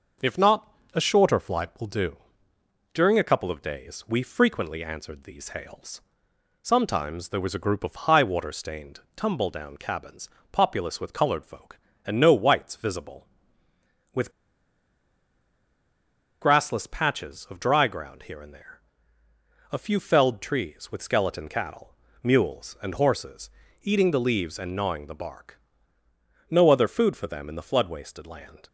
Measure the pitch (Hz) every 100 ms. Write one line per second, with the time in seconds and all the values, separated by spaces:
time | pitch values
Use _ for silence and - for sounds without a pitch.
0 | _ _ 131 - 202 214 _ _ _ 170
1 | - 202 196 98 - 85 85 _ 107 107
2 | 85 76 _ _ _ _ _ _ _ -
3 | 180 220 - 143 92 80 78 71 73 -
4 | - 117 127 - 240 - 80 80 80 78
5 | - 73 - 76 - 82 - - - -
6 | _ _ _ _ _ _ - 247 233 85
7 | 73 85 87 98 92 95 101 104 - -
8 | - 160 113 87 76 - - 76 71 -
9 | _ - 220 156 92 78 73 73 - 90
10 | - - - _ _ - 190 107 85 -
11 | 90 - 147 82 - - _ - _ _
12 | - 107 160 123 120 131 - - 110 87
13 | 78 71 _ _ _ _ _ _ _ _
14 | _ 131 123 _ _ _ _ _ _ _
15 | _ _ _ _ _ _ _ _ _ _
16 | _ _ _ _ 147 147 - 110 - -
17 | 151 - 76 69 - 92 120 151 131 92
18 | 71 69 - 76 73 69 - - _ _
19 | _ _ _ _ _ _ _ 139 - 208
20 | - 156 131 110 - 139 85 - - 104
21 | - 113 95 87 78 117 85 - - _
22 | _ _ 120 131 85 67 - - 101 110
23 | 143 117 67 - - - _ _ 196 202
24 | 185 139 123 110 82 - 92 95 101 78
25 | 73 76 82 - - - _ _ _ _
26 | _ _ _ _ _ 165 170 131 110 -
27 | 226 - 85 76 73 80 - 131 95 78
28 | - - 80 80 78 78 -